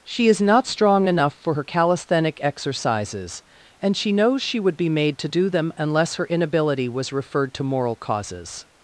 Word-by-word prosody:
She 235 -2 0
is 215 -2 +5
not 220 +6 +5
strong 200 -5 +3
enough 145 -6 +2
for 165 +3 -4
her 150 -2 -4
calisthenic 170 -2 +1
exercises, 110 -9 -4 0.4
and 195 0 0
she 210 - 0
knows 235 +6 +2
she 240 - -1
would 185 -6 0
be 170 -2 -1
made 150 -2 0
to 155 - -4
do 175 +5 0
them 165 -3 -1
unless 155 +2 0
her 175 - -3
inability 155 -6 0
was 130 +2 -5
referred 140 -1 -3
to 140 - -6
moral 130 -4 -2
causes." 95 -6 -7
155 Hz, 185 wpm, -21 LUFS, 135-185 Hz, 0.4 s, is